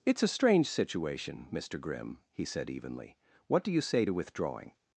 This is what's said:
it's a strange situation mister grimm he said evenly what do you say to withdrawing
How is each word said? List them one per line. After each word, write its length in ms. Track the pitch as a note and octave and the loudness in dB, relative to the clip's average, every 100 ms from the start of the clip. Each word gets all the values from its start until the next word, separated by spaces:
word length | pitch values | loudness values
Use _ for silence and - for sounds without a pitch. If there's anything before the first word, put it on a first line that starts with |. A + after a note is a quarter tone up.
it's 200 | - C4 | 2 2
a 140 | G#3 - | 0 4
strange 300 | B3+ F#3+ C#3+ | 6 6 6
situation 800 | - F#2+ F2+ D2+ C#2 - - C#2+ | 0 -2 0 -2 -4 -8 -10 -6
mister 260 | E2 - C#2+ | -6 -6 -8
grimm 440 | D#2+ B1+ A1+ B1+ _ | -6 -6 -8 -12 _
he 140 | - E2 | -8 -6
said 240 | D2+ C2+ | -4 -6
evenly 480 | C2 B1 B1 A1 _ _ _ _ | -8 -8 -10 -12 _ _ _ _
what 180 | E3 G#3+ | 0 2
do 60 | |
you 100 | E3 | 0
say 240 | - C3 | 2 2
to 100 | G2+ | 2
withdrawing 600 | F2+ D#2+ - D#2 A1+ - _ _ | 0 -4 -4 -4 -4 -14 _ _